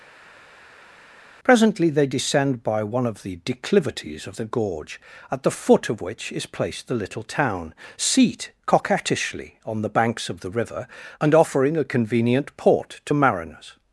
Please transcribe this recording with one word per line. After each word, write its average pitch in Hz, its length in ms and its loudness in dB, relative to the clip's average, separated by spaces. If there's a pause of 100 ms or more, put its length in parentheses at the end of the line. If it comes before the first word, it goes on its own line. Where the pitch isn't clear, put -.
(1400)
Presently 214 460 6
they 143 160 4
descend 135 560 0
by 107 220 -2
one 120 220 -2
of 110 180 -6
the 92 200 -10
declivities 123 840 -2
of 95 100 -14
the 117 100 -6
gorge, 98 540 -4 (320)
at 135 120 -6
the 156 80 2
foot - 380 2
of 113 140 -4
which 92 320 -10
is - 140 -8
placed - 420 -8
the 139 60 -4
little 110 300 -6
town, 95 500 -2 (240)
seat - 540 2 (120)
coquettishly - 1000 0
on 110 160 -4
the 107 80 -2
banks 117 400 0
of 92 100 -8
the 95 100 -10
river 110 380 -6 (320)
and 151 140 4
offering 151 420 4
a 147 80 -2
convenient 120 720 0
port - 480 0
to 147 100 -2
mariners. 104 600 0 (180)